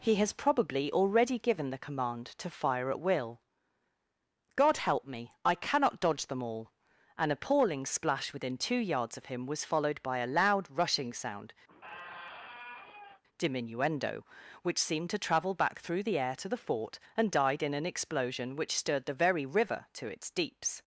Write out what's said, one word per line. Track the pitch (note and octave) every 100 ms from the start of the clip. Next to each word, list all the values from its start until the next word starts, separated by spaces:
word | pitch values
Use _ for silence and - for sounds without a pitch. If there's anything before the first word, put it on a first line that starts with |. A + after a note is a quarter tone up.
He | A3+
has | G3+ G#3
probably | - C#4 C#4+ E3+ C3+ C#3+
already | F3+ G3 A3 A#3+ B3
given | A#3+ E3+ C#3
the | C3+
command | - C#3 B2 A#2 A#2 -
to | F3
fire | - D3 B2+ C3
at | -
will. | F3 E3+ A#2 A#2+ _ _ _ _ _ _ _ _ _ _ _ -
God | D4 D4
help | - C#3+ C3+
me, | A#2+ A#2 _
I | F3
cannot | F3 - C#4+ C#4 -
dodge | F3 D3+ -
them | C3
all!" | A#2+ A2 A2+ _ _ _ _ -
An | D#3
appalling | C#3+ - C#4+ A#3 C#3
splash | C3 - D#3+ C3+ -
within | C#3 B2+ B2+
two | - B3
yards | G#3 C#3 A#2 -
of |
him | - B2
was | B2+ D3+
followed | - D#3+ D3 D3
by | C3 B2+
a | B2
loud, | D3+ G3+ G3+ F3+
rushing | C#3 F3 - B2
sound, | A#2 A#2+ G#2 A2 - - - - - - - - - - A#4+ A#4+ - - - - - _ -
DIMINUENDO, | E3+ C3 A#2 A2+ D3 D3+ A2+ A2 - - - -
which | F3 F3
seemed | - D#3 E3+
to | G3+
travel | - D#3+ F#3
back | F#3 D3 -
through | - F3
the | G#3 E3
air | B2+
to | C3 F#3+
the | A#3+
fort | - A#2+ A2 - - -
and | A3
died | D3+ C3+ D3
in | D3
an | C#3+ E3
explosion | - - D3+ B2 B2+ B2 C#3
which | - -
stirred | - C#3+ B2+
the | C3+
very | F3 F3 C3+
river | F3+ A3+ A2+ -
to | - A2+
its | - -
deeps! | - D#3+ _ - - _